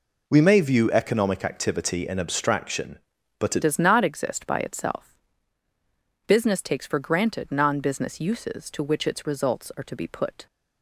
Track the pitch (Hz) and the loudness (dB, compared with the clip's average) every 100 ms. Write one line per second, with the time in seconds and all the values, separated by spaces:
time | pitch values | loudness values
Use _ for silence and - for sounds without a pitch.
0 | _ _ _ 147 170 208 139 127 113 92 | _ _ _ 6 8 6 6 4 4 2
1 | - 113 98 95 - - - 85 - 87 | 2 0 2 0 -4 -4 -4 -2 -4 -4
2 | 85 95 82 - - 104 - - 64 71 | -4 -4 -4 -2 0 0 -2 -8 -8 -12
3 | _ _ _ _ 104 - 156 147 175 226 | _ _ _ _ -2 0 0 2 4 4
4 | 180 - - - - - - - - - | 2 -4 -8 -8 -6 -6 -6 -6 -6 -6
5 | _ _ _ _ _ _ _ _ _ _ | _ _ _ _ _ _ _ _ _ _
6 | _ _ - 214 226 190 - 139 - 147 | _ _ 2 4 4 -2 -4 -6 -4 -6
7 | 135 165 220 - - 139 147 143 139 135 | 0 0 0 -4 -6 2 2 2 -2 -4
8 | - - 160 233 - - - - 143 151 | -8 -6 -6 -4 -6 -10 -10 -8 -4 -2
9 | 160 - - 143 135 110 - - - 123 | -2 -6 -8 -2 -2 -2 -8 -14 -12 -10
10 | 82 - - - - _ _ _ | -10 -6 -8 -8 -20 _ _ _